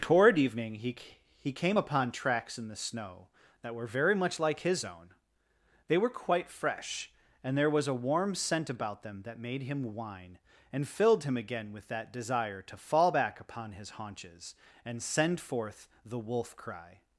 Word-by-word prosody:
Toward 180 +3 +9
evening 115 -5 +1
he 120 +3 -5 0.4
he 140 - -4
came 180 +8 +3
upon 135 -9 +2
tracks 115 0 -1
in 115 -2 -9
the 105 - -13
snow 95 -5 -7 0.4
that 120 -1 -8
were 115 +1 -6
very 135 - +4
much 180 -3 0
like 155 -1 +1
his 180 +1 +1
own. 85 -1 -13 0.8
They 155 - +5
were 240 +7 +4
quite 175 -7 0
fresh, - - -4 0.3
and 130 +2 -1
there 145 +1 +5
was 150 -1 +2
a - - +2
warm 150 +10 +1
scent 165 -5 0
about 105 -5 -5
them 100 -3 -12
that 115 +1 -12
made 125 +3 -6
him 130 -5 -5
whine, 95 -6 -11 0.3
and 140 +2 -3
filled 215 - +5
him 130 -3 0
again 110 -2 -6
with 105 -1 -15
that 115 -1 -6
desire 115 -5 -2
to 105 - -15
fall 160 - +5
back 155 - +1
upon 115 -3 -11
his 100 0 -13
haunches 90 -5 -12 0.3
and 120 0 -8
send 160 +5 +2
forth 115 -8 -6 0.2
the 120 +2 -7
wolf 115 +1 -5
cry. - - -13
120 Hz, 180 wpm, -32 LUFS, 110-155 Hz, 0.8 s, Toward